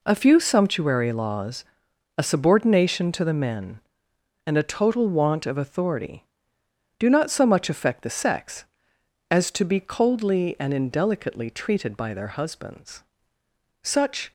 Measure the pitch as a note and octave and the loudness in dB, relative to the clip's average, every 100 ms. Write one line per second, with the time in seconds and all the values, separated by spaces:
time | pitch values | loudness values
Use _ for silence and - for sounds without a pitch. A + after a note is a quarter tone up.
0 | - G#3 C4 D#4+ - A3 G3 - D3+ B2+ | 0 4 6 6 6 2 2 0 0 0
1 | A#2+ A2+ G#2+ G#2 G2+ B2+ - _ _ _ | 0 -2 -4 -4 -6 -10 -18 _ _ _
2 | _ - C#3+ D3+ D3+ G#3 A3+ F#3+ F3+ - | _ -6 -2 2 4 4 6 4 4 0
3 | F3 - E3 D#3 B2+ A2 F#2+ A2 _ _ | -4 -2 -2 -2 -2 -4 -8 -14 _ _
4 | _ _ _ _ - D3+ D3+ - G#3+ A#3+ | _ _ _ _ -2 -2 -2 0 0 2
5 | A3 E3 D3+ D#3 - C#3 C3+ - F3+ C3+ | 0 2 2 0 -4 -4 -4 -4 -4 -4
6 | D2+ D2+ _ _ _ _ _ _ _ _ | -8 -14 _ _ _ _ _ _ _ _
7 | A#3 C#4+ D#4 - B3+ F#3 - D#3+ C3+ - | 4 4 2 2 4 4 0 -2 -2 -2
8 | - - B3 - - - - _ _ _ | -8 -4 -2 -2 -6 -18 -18 _ _ _
9 | _ _ _ E3+ F3 - F3+ G3 - - | _ _ _ 0 0 -4 -2 -2 -4 0
10 | A#3 B3 G#3 F#3 F3 - C#3 C#3 C3 D3+ | 0 0 0 0 -2 -4 -4 -2 -2 -2
11 | G3+ G#3 - - A2+ - - G3+ A#2 G#2 | -2 -2 -6 -8 -10 -8 -4 -2 -2 -6
12 | A2+ F#2+ G#2+ - D#3+ - - - - - | -8 -6 -8 -6 -8 -8 -16 -16 -20 -20
13 | _ _ _ _ _ _ _ _ - C#4+ | _ _ _ _ _ _ _ _ -4 -2
14 | C#4 - - | -2 -4 -10